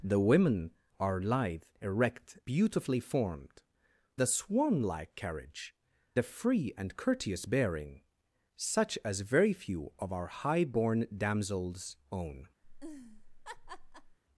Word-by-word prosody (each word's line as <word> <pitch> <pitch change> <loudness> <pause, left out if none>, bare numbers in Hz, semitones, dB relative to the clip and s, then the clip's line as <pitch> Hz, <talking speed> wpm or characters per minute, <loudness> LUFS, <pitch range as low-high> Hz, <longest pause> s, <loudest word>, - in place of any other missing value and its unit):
The 100 +1 +3
women 105 - +5 0.3
are 95 -1 0
lithe, 105 -7 0
erect, 115 +5 -1
beautifully 145 - +1
formed, 100 - -3 0.6
a 130 - +4
swan 260 - +3
like - - -5
carriage, - - -8 0.4
a - - +5
free 240 -2 0
and 95 -1 -7
courteous 260 0 -1
bearing, 80 - -1 0.5
such 220 -1 +1
as 100 -3 -2
very 200 - +5
few 95 - -7
of 95 -2 -5
our 90 -1 -5
high 155 - +1
born 115 -5 +1
damsels 100 -5 -3
own. 80 -8 -8
105 Hz, 110 wpm, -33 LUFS, 95-140 Hz, 0.6 s, women